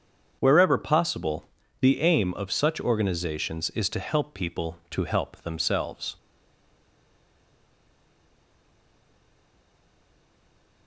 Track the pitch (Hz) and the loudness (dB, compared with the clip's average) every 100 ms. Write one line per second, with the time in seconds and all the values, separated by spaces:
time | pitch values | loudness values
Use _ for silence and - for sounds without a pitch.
0 | _ _ _ _ 131 156 185 127 - 156 | _ _ _ _ 4 6 6 2 2 0
1 | 170 - 85 78 - _ _ _ 131 - | 2 -4 -4 -4 -8 _ _ _ 2 4
2 | 165 156 92 - 98 - 151 - 123 110 | 2 2 0 -2 -4 0 -2 0 -2 0
3 | 101 87 85 76 - 82 - - 98 101 | 0 0 -2 -4 -4 -4 -4 -4 -4 -4
4 | - 151 143 - 85 - 82 - _ - | -2 -2 -2 -6 -6 -2 -6 -6 _ -4
5 | 85 101 78 - 85 82 - 95 71 - | 0 0 -2 -8 -8 -6 -2 -2 -2 -8
6 | - - _ _ _ _ _ _ _ _ | -12 -12 _ _ _ _ _ _ _ _
7 | _ _ _ _ _ _ _ _ _ _ | _ _ _ _ _ _ _ _ _ _
8 | _ _ _ _ _ _ _ _ _ _ | _ _ _ _ _ _ _ _ _ _
9 | _ _ _ _ _ _ _ _ _ _ | _ _ _ _ _ _ _ _ _ _
10 | _ _ _ _ _ _ _ _ | _ _ _ _ _ _ _ _